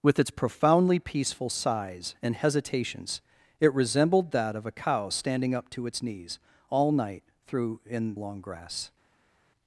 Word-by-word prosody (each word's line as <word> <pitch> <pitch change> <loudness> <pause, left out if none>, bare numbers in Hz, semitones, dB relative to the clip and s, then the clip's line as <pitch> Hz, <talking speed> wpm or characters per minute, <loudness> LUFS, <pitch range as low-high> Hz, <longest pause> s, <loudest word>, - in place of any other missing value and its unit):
With 145 -1 +6
its 145 - +3
profoundly 165 +7 +5
peaceful 135 -5 -3
sighs 95 -6 -2
and 120 -1 -1
hesitations 140 -4 -1 0.4
it 155 -2 +7
resembled 150 - +4
that 110 -1 0
of 110 +1 -8
a 110 - -5
cow 100 -2 -1
standing 130 - 0
up 125 -1 -4
to 125 -1 -7
its 120 - -4
knees 95 -9 -7 0.3
all 145 +2 +3
night 105 - -1 0.2
through 115 -3 -3
in 115 -1 -4
long 100 -2 -9
grass. 85 -2 -8
120 Hz, 150 wpm, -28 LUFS, 105-140 Hz, 0.4 s, it